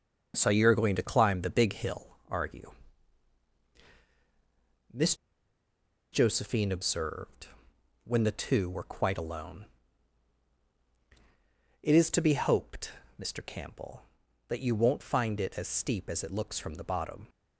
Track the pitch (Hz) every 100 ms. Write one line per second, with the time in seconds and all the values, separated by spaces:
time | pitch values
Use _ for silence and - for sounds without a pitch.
0 | _ _ _ - - 104 113 104 104 92
1 | - 131 107 92 90 - 113 - - -
2 | - - _ 90 73 - - - - _
3 | _ _ _ _ _ _ _ _ - -
4 | _ _ _ _ _ _ _ _ _ 120
5 | 175 - _ _ _ _ _ _ _ _
6 | _ - 117 - 107 113 101 92 - 87
7 | 78 - - - - - - _ _ _
8 | - 117 107 - - 117 90 90 - -
9 | 101 95 82 80 80 85 107 _ _ _
10 | _ _ _ _ _ _ _ _ _ _
11 | _ _ _ _ _ _ _ _ 156 156
12 | 160 - 160 143 - 107 - - - -
13 | - - - - - - 71 - - -
14 | - _ _ _ _ 123 127 110 117 147
15 | - 135 113 104 95 - 87 - - 104
16 | - 85 - 98 - - 92 80 85 90
17 | 82 - 104 _ _